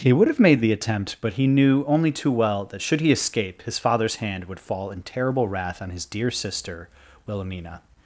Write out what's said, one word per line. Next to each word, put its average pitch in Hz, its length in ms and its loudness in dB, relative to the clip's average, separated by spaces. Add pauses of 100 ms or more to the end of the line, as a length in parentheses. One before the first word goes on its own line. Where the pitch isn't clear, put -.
He 131 100 6
would 180 160 6
have 302 100 -2
made 160 220 6
the 113 100 2
attempt, 104 500 -4
but 110 120 -4
he 131 120 0
knew 135 420 4
only 156 240 2
too 147 200 -2
well 107 400 0
that 98 100 -12
should 156 200 0
he 160 100 4
escape 104 500 -2
his - 160 -8
father's 113 380 2
hand 95 300 -6
would 92 140 -12
fall 98 300 -6
in 95 140 -12
terrible 131 440 -2
wrath 92 320 -6
on 92 120 -10
his 90 140 -10
dear 117 260 -4
sister 87 580 -8 (380)
Wilhelmina. 92 540 -10 (240)